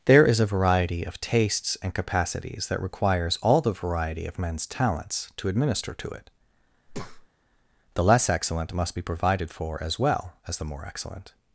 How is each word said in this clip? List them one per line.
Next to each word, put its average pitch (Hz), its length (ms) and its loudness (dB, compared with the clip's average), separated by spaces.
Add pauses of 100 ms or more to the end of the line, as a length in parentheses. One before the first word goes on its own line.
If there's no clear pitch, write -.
There 143 200 10
is 123 160 4
a 110 80 4
variety 90 560 2
of 85 160 -8
tastes - 640 0
and 92 100 -4
capacities 90 760 -4
that 92 120 -2
requires 92 640 0
all 127 180 6
the 113 120 0
variety 82 540 -2
of - 120 -8
men's 82 260 -4
talents - 720 -4
to 98 120 -4
administer 117 440 0
to - 160 -10
it. - 220 -12 (1600)
The 87 100 2
less 113 240 6
excellent 82 460 -2
must 90 220 -2
be 87 80 -6
provided 87 480 -2
for 80 340 -8
as 90 160 -6
well 117 340 0 (140)
as - 80 -6
the - 80 -8
more 73 220 -8
excellent. - 480 -12 (200)